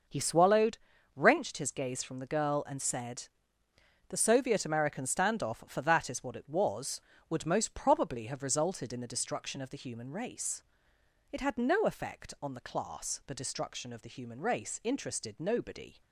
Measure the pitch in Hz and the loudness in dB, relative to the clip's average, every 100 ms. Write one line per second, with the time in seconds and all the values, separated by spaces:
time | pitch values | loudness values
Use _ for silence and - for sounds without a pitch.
0 | _ 143 - 160 185 214 220 - _ _ | _ -4 4 8 8 8 4 0 _ _
1 | _ - 175 320 247 - 147 - 131 131 | _ 6 6 6 0 -6 -4 -2 -4 -4
2 | - 131 127 151 147 147 - 135 - 135 | -8 -10 -2 0 2 0 -2 -4 -2 -4
3 | 120 123 - _ _ _ _ _ _ _ | -6 -10 -14 _ _ _ _ _ _ _
4 | _ 180 - 247 269 196 - 156 147 - | _ 0 6 6 6 0 2 2 2 0
5 | 131 - 190 226 110 - - - 139 160 | -2 2 2 2 -4 -4 -6 -4 4 4
6 | - 123 131 117 - 160 180 104 135 - | 2 -8 -8 -10 -4 0 0 0 -6 -10
7 | _ - _ 160 151 196 - - 277 311 | _ -20 _ -2 2 2 0 0 4 4
8 | 233 120 110 147 135 139 165 185 120 123 | 4 -2 -6 -6 -2 0 0 -2 -8 -8
9 | 120 127 - 143 - 139 131 143 131 113 | -6 -6 -4 -6 -6 -8 -8 -10 -10 -10
10 | 123 165 247 - - - _ _ _ _ | -10 -8 -8 -6 -6 -6 _ _ _ _
11 | _ _ _ 285 277 - 247 392 285 - | _ _ _ -2 -2 2 2 4 4 0
12 | 110 - - - 143 123 - 160 180 160 | -8 -8 -16 -8 -8 -8 -6 -4 -4 -8
13 | - - - 135 131 - 147 - 123 117 | -6 -8 -8 -8 -6 -4 -6 -6 -10 -12
14 | 120 - 120 117 196 170 110 - - 277 | -12 -12 -10 -4 -2 -2 -4 -4 -2 -2
15 | 131 - 110 101 170 247 - - - - | -2 -6 -8 -4 0 0 -2 -12 -14 -18
16 | _ | _